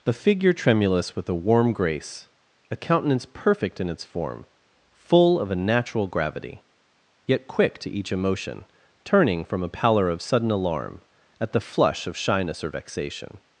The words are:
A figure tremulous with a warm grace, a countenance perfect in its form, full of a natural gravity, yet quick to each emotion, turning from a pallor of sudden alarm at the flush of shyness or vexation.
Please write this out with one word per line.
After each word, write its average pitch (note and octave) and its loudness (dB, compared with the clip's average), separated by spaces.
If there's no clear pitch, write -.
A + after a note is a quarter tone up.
A A#2+ 0
figure F#3+ 4
tremulous G#2 2
with F#2+ -8
a F#2 -2
warm A2+ 4
grace, D#2+ -4
a A2+ -6
countenance D3 0
perfect - -2
in F#2 -2
its E2 -6
form, C2+ -8
full F3 4
of G2+ -4
a F#2+ 0
natural G#2+ 0
gravity, D2+ -6
yet C3 0
quick - 0
to - -10
each G2 -6
emotion, F#2 -2
turning A2 2
from F#2+ -4
a F2 -4
pallor G#2+ 2
of E2+ -2
sudden A#2 0
alarm F2 -2
at A2+ -4
the A2+ 2
flush - 0
of E2+ -10
shyness F#2+ -2
or D#2 -6
vexation. - -10